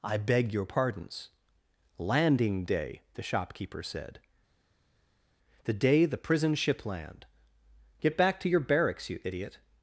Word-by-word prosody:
"I 105 0 -1
beg 120 +1 +1
your 100 -2 -1
pardons?" 120 +7 -3 0.7
"Landing 120 - +2
Day!" - - -3
the - - -9
shopkeeper - - -5
said. - - -9 1.4
"The 115 - -1
day 140 +10 +5
the 155 - -4
prison 160 -1 +1
ship 145 -4 0
land. 90 -7 -9 0.7
Get 155 0 +1
back 190 +1 +4
to 185 - 0
your 175 0 +5
barracks, 140 - +1
you - - -7
idiot!" 90 +2 -7
130 Hz, 135 wpm, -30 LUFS, 105-155 Hz, 1.4 s, day